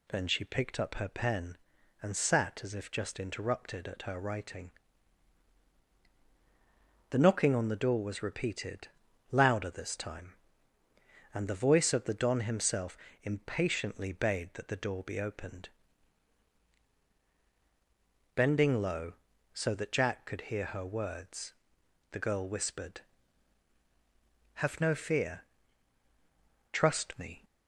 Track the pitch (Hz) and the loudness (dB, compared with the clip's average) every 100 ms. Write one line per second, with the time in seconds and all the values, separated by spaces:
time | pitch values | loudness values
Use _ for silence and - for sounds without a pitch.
0 | _ 101 90 - 98 - 127 - 107 - | _ -4 -2 -2 -2 -2 -2 -2 -4 -4
1 | 101 - 120 104 87 87 _ _ _ _ | -6 -2 0 0 -4 -12 _ _ _ _
2 | 104 101 - 165 185 - 101 101 - - | -6 -2 4 4 2 -6 -8 -8 -6 -6
3 | 101 - 95 - 107 123 - 95 90 92 | -6 -6 -8 -4 -2 -2 -4 -10 -10 -10
4 | - 90 101 104 - 95 87 _ _ _ | -8 -6 -4 -6 -8 -14 -14 _ _ _
5 | _ _ _ _ _ _ _ _ _ _ | _ _ _ _ _ _ _ _ _ _
6 | _ _ _ _ _ _ _ _ _ _ | _ _ _ _ _ _ _ _ _ _
7 | _ 127 175 190 147 127 110 107 127 120 | _ 6 6 8 4 4 2 2 2 2
8 | 101 95 101 - 120 - 90 90 - _ | 0 -4 -6 -4 -4 -4 -10 -10 -18 _
9 | _ _ _ 123 135 113 92 82 78 - | _ _ _ 6 6 6 0 -6 -8 -8
10 | - 82 90 - _ _ _ _ _ _ | -8 -10 -14 -20 _ _ _ _ _ _
11 | _ - - 101 101 95 131 165 - 127 | _ -20 -8 -4 -4 2 6 6 6 2
12 | - 104 123 127 110 110 - 104 92 - | 0 0 2 2 0 0 0 0 -4 -10
13 | - - 104 101 - - 175 - 104 - | -20 -10 -6 -6 -4 0 0 0 -4 -4
14 | 95 90 113 95 85 - - 101 104 95 | -8 0 0 0 -4 -12 -8 -6 -4 -6
15 | - 98 104 - 95 92 - _ _ _ | -6 -4 -4 -6 -12 -12 -18 _ _ _
16 | _ _ _ _ _ _ _ _ _ _ | _ _ _ _ _ _ _ _ _ _
17 | _ _ _ _ _ _ _ _ _ _ | _ _ _ _ _ _ _ _ _ _
18 | _ _ _ - 127 147 147 123 98 82 | _ _ _ 2 4 6 6 6 2 -2
19 | 85 - _ _ _ - - 101 104 - | -6 -12 _ _ _ -4 -2 -2 -2 2
20 | 127 - - 101 - 107 90 101 92 110 | 2 2 -8 -10 -4 -4 -4 -6 -6 -4
21 | 101 85 90 - - _ _ _ _ _ | -4 -6 -12 -12 -12 _ _ _ _ _
22 | _ 104 110 101 95 101 - - 90 - | _ -4 -2 -2 -2 -4 -4 -6 -10 -12
23 | - _ _ _ _ _ _ _ _ _ | -20 _ _ _ _ _ _ _ _ _
24 | _ _ _ _ _ - 147 - 160 151 | _ _ _ _ _ -4 -4 2 2 2
25 | - 156 85 85 - _ _ _ _ _ | 2 2 2 -6 -14 _ _ _ _ _
26 | _ _ _ _ _ _ _ - 160 - | _ _ _ _ _ _ _ 2 4 2
27 | - - 85 85 _ _ | -6 -8 -10 -12 _ _